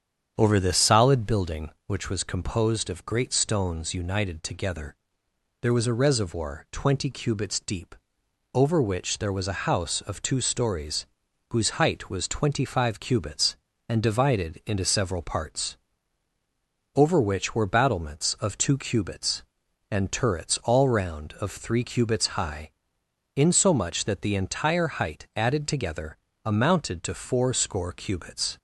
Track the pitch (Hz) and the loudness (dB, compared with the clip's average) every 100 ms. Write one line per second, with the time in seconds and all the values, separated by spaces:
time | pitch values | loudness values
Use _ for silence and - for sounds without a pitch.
0 | _ _ _ - 107 104 92 - - 110 | _ _ _ 2 4 4 4 2 6 8
1 | 127 135 104 110 87 78 78 _ - 98 | 8 4 2 0 0 -4 -8 _ -6 -6
2 | - 95 - 95 85 117 110 113 - 90 | -4 -6 -4 -4 -2 0 2 0 -4 -6
3 | - 110 131 - - 107 92 82 85 92 | -4 -2 0 -2 0 0 0 -2 -4 -4
4 | 87 101 98 82 - 85 98 82 73 - | -2 -2 -2 -6 -10 -6 -4 -4 -10 -14
5 | _ _ _ _ _ _ 120 120 117 117 | _ _ _ _ _ _ 0 2 2 2
6 | 143 123 92 87 73 71 - - 139 139 | 2 2 -2 -4 -6 -8 -10 -2 0 2
7 | 143 - - 104 101 - - 92 - - | -2 -4 -4 -2 -2 -4 -4 -8 -8 -20
8 | _ _ _ _ _ 123 139 170 107 90 | _ _ _ _ _ 2 4 4 2 -2
9 | - - 107 98 92 92 - 117 82 - | -4 -2 -2 -2 -2 -2 0 0 0 -4
10 | - 101 - 131 - - 120 85 73 - | -6 -6 -2 -2 -2 -2 -2 -2 -4 -8
11 | - _ _ _ _ 117 104 - 156 87 | -8 _ _ _ _ 0 0 2 0 0
12 | - 95 - - 147 143 131 - 123 107 | -6 -6 -6 0 0 0 -2 0 0 -2
13 | - 123 76 - - - _ _ - 117 | 0 0 0 -2 -2 -2 _ _ -2 0
14 | 113 107 139 110 80 80 - 101 90 107 | 2 2 2 2 -2 -8 -4 -2 0 0
15 | 92 90 - 92 78 - - - _ _ | -2 -4 -4 -4 -4 -6 -8 -10 _ _
16 | _ _ _ _ _ _ _ _ _ - | _ _ _ _ _ _ _ _ _ 4
17 | 151 175 101 95 - 117 104 113 131 90 | 6 6 2 0 -2 -2 2 4 4 2
18 | 78 78 - - 107 - - 135 - 117 | -4 -6 -6 -2 -6 -2 0 0 0 -2
19 | 95 - - - _ _ _ _ _ 104 | -2 -6 -6 -6 _ _ _ _ _ -2
20 | 95 - 123 82 - - - 123 139 113 | -2 0 0 -2 -4 -4 4 4 4 2
21 | 90 78 78 - 101 - - 117 120 - | 0 -6 -12 -8 -8 -8 -2 -2 0 0
22 | 113 110 - - 87 78 78 _ _ _ | 0 0 0 -2 -4 -6 -14 _ _ _
23 | _ _ _ - 156 170 196 143 85 - | _ _ _ 2 4 6 4 4 0 -2
24 | - 98 104 101 95 - 151 175 165 - | -2 -2 0 0 -2 -2 0 2 -2 -2
25 | 95 78 - - 117 151 147 143 90 80 | -4 -6 -10 0 0 0 -2 -2 -2 -6
26 | 78 - _ _ 110 107 135 185 - 87 | -10 -14 _ _ 0 2 4 2 0 -6
27 | - 87 - 127 127 120 - 98 87 - | -6 -8 -2 0 2 0 -2 -2 -4 -8
28 | - 90 - - - - | -6 -6 -6 -6 -6 -4